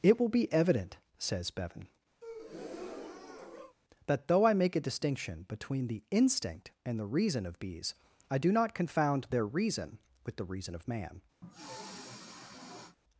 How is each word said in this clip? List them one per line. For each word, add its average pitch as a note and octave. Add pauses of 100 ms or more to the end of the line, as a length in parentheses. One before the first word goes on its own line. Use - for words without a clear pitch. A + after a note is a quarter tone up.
"It A3+
will A#3+
be A#3
evident," D#3 (220)
says F2+
Bevan, F#2 (2250)
"that C#3+
though F#3+
I A3+
make F#3
a D#3
distinction B2
between B2+
the A2+
instinct G#3 (120)
and A#2
the G#2
reason C3+
of F2
bees, F2+ (360)
I C3+
do D#3+
not A3+
confound D3
their A#2+
reason B2 (280)
with -
the G#2+
reason F#2
of E2+
man. G#2 (2000)